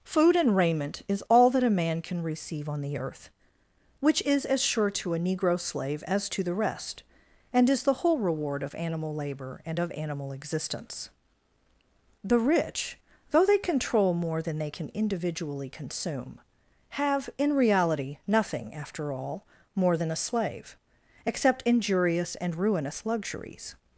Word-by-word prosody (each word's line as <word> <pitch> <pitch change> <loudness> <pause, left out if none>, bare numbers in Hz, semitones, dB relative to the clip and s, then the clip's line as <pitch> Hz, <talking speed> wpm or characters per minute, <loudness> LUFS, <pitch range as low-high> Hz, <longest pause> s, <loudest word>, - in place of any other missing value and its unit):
Food 335 +2 +5
and 295 - +4
raiment 165 -6 +1
is 200 0 -1
all 245 +2 +8
that 260 -1 +3
a 245 - +5
man 165 -5 +1
can 175 0 -5
receive 155 -1 -6
on 150 -1 -4
the 140 0 -4
earth, 135 +1 -9 0.7
which 305 +2 +4
is 280 -1 +2
as 270 -1 +1
sure 225 -6 +3
to 185 -3 -2
a 165 - -1
negro 180 0 +1
slave 150 -3 -4
as 200 +1 0
to 190 - -2
the 175 -1 -2
rest, 215 +2 -3 0.5
and 250 0 +6
is 275 -3 +2
the 275 -1 +3
whole 335 +1 +2
reward 150 - -2
of 140 - -6
animal 160 -2 -4
labor 140 -2 -7
and 165 +1 -4
of 175 0 -1
animal 145 -2 -6
existence. 155 +3 -5 1.1
The 235 +4 +4
rich, 275 +8 +1 0.3
though 320 +4 +7
they 410 +1 +6
control 240 - +2
more 165 -2 -2
than 160 -2 -4
they 150 -1 -4
can 155 0 -8
individually 170 -9 -3
consume, - - -7 0.5
have, 280 -1 0
in 290 +2 +2
reality, 170 - +3
nothing, 200 - 0
after 150 -1 -7
all, 130 +9 -7 0.3
more 180 -3 +3
than 165 -1 -2
a 160 - -3
slave, 235 +4 -3 0.5
except 260 -2 +2
injurious 185 -7 +2
and 175 -2 -3
ruinous 175 -4 -1
luxuries. 225 -2 -5
175 Hz, 160 wpm, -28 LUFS, 155-235 Hz, 1.1 s, all